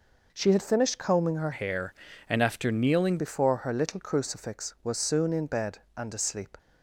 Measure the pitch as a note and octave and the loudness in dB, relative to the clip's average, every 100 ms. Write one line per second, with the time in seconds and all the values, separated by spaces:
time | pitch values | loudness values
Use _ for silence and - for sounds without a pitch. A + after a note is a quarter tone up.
0 | _ _ _ - G3 G3 - A3 B3+ - | _ _ _ 0 4 4 4 2 2 0
1 | - F3+ E3+ D#3+ D#3 C#3 G2 F#2 F#2+ - | 2 2 2 0 -4 -4 -4 -4 -6 -12
2 | - - - A#2 A#2 - B2 A2 B2+ E3 | -20 -20 -4 2 2 2 0 2 4 4
3 | F#3 F3 D3+ - C3+ B2+ C3+ A#2+ D#3 F#3+ | 2 0 -4 2 2 2 -2 -2 -2 -4
4 | - D3+ C3 - A#2 G#2 - - A#2 A#2 | -2 -2 -2 -8 -10 -10 -12 -8 -6 -4
5 | - D3+ E3 D#3+ D3+ A#2+ G#2+ - _ - | 0 0 2 0 -2 -2 -2 -8 _ -10
6 | A#2 G#2+ - G#2+ G2 - _ _ | -8 -4 -4 -6 -10 -14 _ _